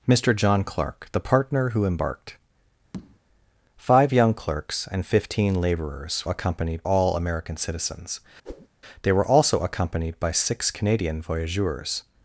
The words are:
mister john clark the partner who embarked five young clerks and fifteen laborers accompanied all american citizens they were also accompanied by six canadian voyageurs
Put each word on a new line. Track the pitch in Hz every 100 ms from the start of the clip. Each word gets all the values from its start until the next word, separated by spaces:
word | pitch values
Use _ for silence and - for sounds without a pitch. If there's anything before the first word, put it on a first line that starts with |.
| -
mister | 123 -
john | 107 104 101
clark | 92 - 73 - -
the | -
partner | - 131 135 135 127
who | 110
embarked | 101 85 73 64 - - _ _ _ _ _ - - _ _ _ _ _ _ _
five | - 127 139
young | 123 113
clerks | 110 - 76 - - -
and | 95 90
fifteen | 107 - - 101 92
laborers | 87 85 78 69 73 - 82
accompanied | 87 95 85 82 80
all | - 95 92
american | 85 85 82 - 80
citizens | - 82 - 80 85 - _ - - - - _ - -
they | 101
were | 95
also | 98 139 156 -
accompanied | 87 - 87 85 82 -
by | 85
six | 82 - 120 -
canadian | - 104 110 82 78
voyageurs | 78 82 82 92 95 65 - - _ _